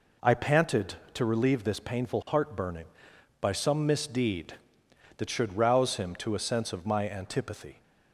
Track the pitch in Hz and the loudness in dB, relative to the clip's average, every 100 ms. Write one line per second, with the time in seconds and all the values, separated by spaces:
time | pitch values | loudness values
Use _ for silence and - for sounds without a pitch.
0 | _ _ 120 117 - 147 160 117 98 - | _ _ 2 4 6 4 6 0 -2 -10
1 | - - 117 113 131 135 107 98 - 120 | -16 -2 0 2 4 2 0 -4 -4 -4
2 | 123 113 - 151 147 98 92 82 82 _ | -2 -4 0 -2 0 -4 -6 -6 -12 _
3 | - - _ _ 104 95 147 147 151 147 | -20 -20 _ _ -4 0 0 0 0 0
4 | - 127 120 90 78 - _ _ _ _ | -2 0 0 -2 -8 -18 _ _ _ _
5 | - - 113 - 113 92 113 127 127 - | -20 -10 -6 -2 -2 2 4 6 2 -2
6 | 90 90 117 101 - 117 110 92 95 107 | -4 -4 -4 -4 -2 -2 -2 -6 -2 -2
7 | 104 98 92 143 - - 73 - _ _ | -2 -6 -6 -6 -6 -12 -14 -20 _ _
8 | _ | _